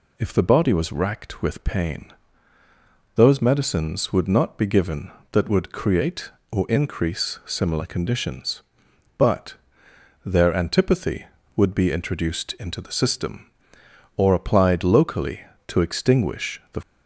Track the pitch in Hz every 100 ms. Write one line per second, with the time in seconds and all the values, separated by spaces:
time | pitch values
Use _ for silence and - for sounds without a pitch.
0 | _ _ - - 90 135 160 87 82 71
1 | 95 107 - - 78 - - 98 85 71
2 | - - _ _ _ _ _ _ _ _
3 | _ - 123 139 117 143 135 82 78 85
4 | - 95 87 104 170 - 104 95 85 73
5 | - - _ 107 73 98 - - 104 90
6 | 151 - - _ _ 101 90 117 147 -
7 | 82 - - - - - 87 80 78 92
8 | 87 120 - 64 - - _ _ _ _
9 | _ - 123 90 - - _ _ _ _
10 | _ _ 98 92 87 85 85 - - -
11 | - 69 - _ _ - 98 98 92 76
12 | - 85 82 82 - - 87 - - -
13 | 123 - - - - _ _ _ _ -
14 | _ - 98 92 - 101 92 90 90 113
15 | 165 - 69 - - _ - - 85 -
16 | - 127 85 - - - _ 85 - _